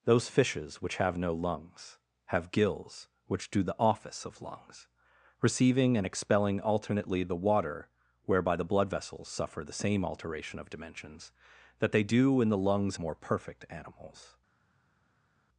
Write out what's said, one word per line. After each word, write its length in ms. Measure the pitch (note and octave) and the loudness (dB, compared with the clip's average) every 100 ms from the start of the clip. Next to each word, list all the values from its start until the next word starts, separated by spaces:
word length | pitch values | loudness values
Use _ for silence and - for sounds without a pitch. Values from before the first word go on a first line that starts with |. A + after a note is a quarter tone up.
Those 240 | - A#2 - | 4 4 4
Fishes 520 | - B2+ - D2 - | 2 2 -2 -10 -8
which 140 | - | -6
have 200 | - F#2 | 0 0
no 160 | F2+ F2 | 0 -2
Lungs, 680 | E2 F2 D#2+ E2+ - - - _ _ - | 0 -2 -4 -8 -20 -20 -20 _ _ -4
have 220 | F#2 E2+ | -4 0
Gills, 580 | - G#2 D2+ - - - _ _ | 0 0 0 -10 -18 -20 _ _
which 240 | G2 - | -6 0
do 100 | G#2 | 0
the 140 | F#2 - | 0 2
Office 480 | A2 G#2 - - | 2 2 -6 -12
of 160 | - - | -14 -12
Lungs, 460 | - - - - - _ _ _ _ _ | -14 -14 -18 -20 -20 _ _ _ _ _
receiving 520 | A#2 - B2+ B2+ B2+ | 2 4 4 4 4
and 120 | A#2+ F#2 | 2 -2
expelling 520 | - - G#2 G2+ G2 | -6 2 2 4 0
alternately 640 | A2 G#2+ - G2+ F#2+ F#2 | 0 -2 0 -4 0 -2
the 140 | F2+ | 0
Water, 540 | F2 G2 G#2 D#2+ D#2 - _ _ _ | 0 2 2 0 -8 -12 _ _ _
whereby 320 | - F#2+ F2 | 0 2 2
the 100 | E2+ | -2
Blood 240 | F2 G2 G2 | 2 2 2
Vessels 380 | F2 - D#2+ E2 | -2 -8 -14 -10
suffer 360 | - D2+ - | -6 -6 -6
the 100 | C#2+ | -10
same 300 | - G2+ G2+ | -4 -2 0
alteration 540 | E2+ D#2 E2+ D#2 - D#2+ | -2 -6 -8 -10 -10 -12
of 140 | D2 | -12
Dimensions, 600 | D2+ E2 E2 D#2 D#2+ - _ _ - - _ | -14 -14 -16 -18 -18 -20 _ _ -20 -20 _
that 140 | A2+ | 0
they 100 | A2 | 2
do 400 | G#2 A#2+ C3+ C3 | 4 4 6 4
in 80 | A2+ | 4
the 80 | G2+ | 2
Lungs 400 | G2 G2+ G2 - | 2 2 0 -2
more 160 | E2 | -6
perfect 500 | D2+ - G#2 - - - | -8 -4 -4 -4 -16 -16
Animals. 680 | D#2+ - - D#2 - - _ _ _ _ _ _ _ _ _ _ _ _ | -14 -16 -18 -20 -20 -20 _ _ _ _ _ _ _ _ _ _ _ _